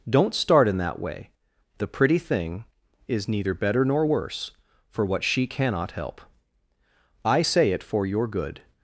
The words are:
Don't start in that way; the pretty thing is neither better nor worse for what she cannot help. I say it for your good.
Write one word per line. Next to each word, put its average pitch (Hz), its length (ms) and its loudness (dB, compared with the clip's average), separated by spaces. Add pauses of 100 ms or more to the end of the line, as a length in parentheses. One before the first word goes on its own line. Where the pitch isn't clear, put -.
Don't 156 240 4
start 147 340 4
in 95 100 2
that 87 220 -2
way; - 320 -8 (460)
the 104 100 -2
pretty 139 300 2
thing 92 480 -4 (420)
is 110 200 -2
neither 101 260 -2
better 107 320 0
nor 143 200 0
worse 147 480 -4 (380)
for 107 160 -2
what 92 180 -2
she - 220 0
cannot 117 500 -4
help. - 280 -10 (1040)
I 135 180 4
say 165 300 4
it 87 120 -2
for 104 220 -2
your 104 220 -2
good. 87 340 -4 (240)